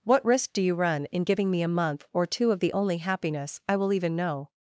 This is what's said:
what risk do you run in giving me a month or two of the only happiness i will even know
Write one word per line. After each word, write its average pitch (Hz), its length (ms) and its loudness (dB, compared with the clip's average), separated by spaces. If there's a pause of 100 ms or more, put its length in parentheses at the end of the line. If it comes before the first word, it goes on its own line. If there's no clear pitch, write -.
what 247 220 4
risk 247 300 2
do 196 80 -2
you 180 140 2
run 165 300 0
in 180 180 -2
giving 196 260 2
me 175 120 2
a 170 60 0
month 170 460 -2
or 175 120 2
two 233 260 0
of 185 80 0
the 175 140 0
only 190 260 -2
happiness 160 680 -6
i 196 80 2
will 196 160 0
even 175 220 0
know 160 360 -4 (220)